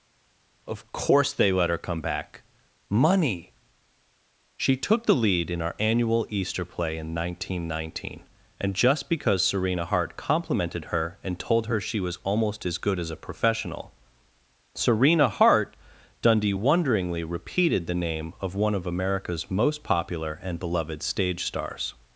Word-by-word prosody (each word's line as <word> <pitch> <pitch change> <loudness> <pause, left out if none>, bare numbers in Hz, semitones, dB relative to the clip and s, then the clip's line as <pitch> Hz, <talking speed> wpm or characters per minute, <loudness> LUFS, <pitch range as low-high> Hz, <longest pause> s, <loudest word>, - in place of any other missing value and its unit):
Of - - -9
course 140 0 +3
they 100 -8 +4
let 90 -2 +2
her 85 - +1
come 85 -2 -5
back! - - -5 0.4
Money! 130 - +2 1.0
She 135 -1 +2
took 225 - +1
the - - +6
lead 95 -8 +2
in 85 -1 -3
our 85 - -3
annual 115 +1 +2
Easter 95 -3 -2
play 80 -1 -4
in 80 +1 -7
nineteen 85 +1 -4
nineteen, 80 0 -6 0.4
and 100 -1 -1
just 125 +9 +3
because 105 - +2
Serena 95 -3 +1
Hart 85 - -1
complimented - - -1
her 85 +4 -3
and 90 -2 -4
told 115 +1 +1
her 110 -4 0
she 105 - -2
was 90 -2 -3
almost 105 0 -1
as 90 0 -1
good 100 -2 -1
as 85 -2 -4
a 80 - -7
professional" 110 -6 -2 0.8
"Serena 135 +5 +5
Hart!" 105 - +4 0.5
Dundee 110 -3 +4
wonderingly 100 - +1
repeated 85 - 0
the 90 0 -1
name 80 -1 -4
of 95 -1 -4
one 105 +1 +1
of 95 -2 -5
America's 90 -1 -2
most 135 +11 +1
popular 80 -4 -2
and 85 -3 -5
beloved 80 -3 -3
stage 90 -2 -1
stars. - - -4
95 Hz, 150 wpm, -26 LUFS, 85-115 Hz, 1.0 s, the